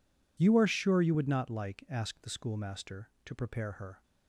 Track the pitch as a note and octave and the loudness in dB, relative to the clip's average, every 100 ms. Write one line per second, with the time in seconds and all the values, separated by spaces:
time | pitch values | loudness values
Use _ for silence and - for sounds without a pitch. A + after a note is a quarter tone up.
0 | _ _ _ - F#3 A3+ G#3+ - G3 F#3 | _ _ _ 2 6 6 4 2 2 4
1 | E3 D#3 C#3 C3+ B2 A2+ G2+ G2 - B2+ | 4 2 2 0 -2 -6 -8 -10 -8 -6
2 | A2 - - - A#2+ G#2+ G2+ G2 - F#2+ | -6 -8 -14 -8 -6 -6 -6 -8 -12 -14
3 | - _ - B2 A#2+ A#2 G#2+ G2 F#2+ G2 | -16 _ -16 -8 -6 -6 -6 -8 -14 -16
4 | _ _ | _ _